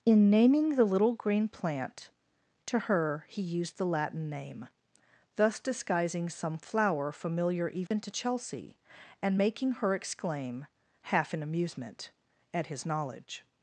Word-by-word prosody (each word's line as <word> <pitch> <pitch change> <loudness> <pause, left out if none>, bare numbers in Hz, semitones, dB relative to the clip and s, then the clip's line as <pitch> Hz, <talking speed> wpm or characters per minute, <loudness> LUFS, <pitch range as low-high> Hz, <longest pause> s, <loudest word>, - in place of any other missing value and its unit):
In 210 -3 +8
naming 275 +7 +6
the 240 - +8
little 205 +3 +4
green 215 -2 +1
plant 150 -11 -6 0.6
to 240 - +1
her 160 -8 0
he 205 -3 -6
used 170 -2 -4
the 190 - -1
Latin 155 -2 -2
name, 145 -1 -10 0.7
thus 215 +1 +3
disguising 175 -8 -1
some 165 -1 -5
flower 165 -6 0
familiar 175 +2 -1
even 185 +6 -3
to 210 - -10
Chelsea, 245 +4 -5 0.4
and 195 0 +1
making 230 +6 +2
her 200 -5 0
exclaim, 145 -8 -5 0.4
half 175 -2 +1
in 155 - -4
amusement, 160 -4 -5 0.4
at 170 -2 -2
his 145 -6 -8
knowledge. 155 -4 -5
175 Hz, 135 wpm, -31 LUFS, 160-215 Hz, 0.7 s, In